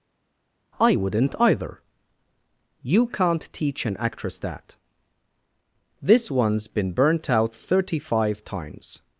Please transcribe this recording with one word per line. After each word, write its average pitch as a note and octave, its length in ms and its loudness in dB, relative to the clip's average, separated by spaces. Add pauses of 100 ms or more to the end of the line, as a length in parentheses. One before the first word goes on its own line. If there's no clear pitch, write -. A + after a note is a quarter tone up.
(800)
"I A3 160 4
wouldn't G#2+ 440 0
either; G2 420 0 (1000)
you F#3 240 2
can't F3 460 0
teach C#3+ 340 -4
an G2 120 0
actress A2 420 -6
that. - 360 -10 (1300)
This F#3 300 4
one's G#2+ 360 2
been F#2+ 260 -2
burnt D#3 360 0
out A2+ 260 2
thirty F#3 440 -2
five A2 440 -2
times. - 600 -12 (180)